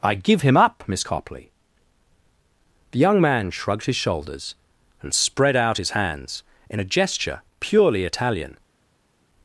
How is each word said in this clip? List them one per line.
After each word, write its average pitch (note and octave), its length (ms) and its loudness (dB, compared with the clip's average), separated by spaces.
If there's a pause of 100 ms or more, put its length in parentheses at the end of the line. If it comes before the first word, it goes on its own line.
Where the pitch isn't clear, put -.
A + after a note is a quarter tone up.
'I G#2 120 0
give F#3 260 2
him C3+ 160 6
up, A3+ 300 2
Miss F#2+ 160 -4
Copley.' C2+ 500 -8 (1400)
The B2+ 80 -2
young F#3+ 200 4
man B2 300 2
shrugged G#2 360 -4
his B2 100 -2
shoulders D2+ 600 -6 (460)
and - 120 -6
spread C3+ 420 2
out A#2 220 2
his G2 140 -4
hands D#2 520 -4 (280)
in G#2+ 100 -4
a G2+ 80 -2
gesture B2+ 560 -2 (180)
purely E3 440 2
Italian. F#2 540 -4 (880)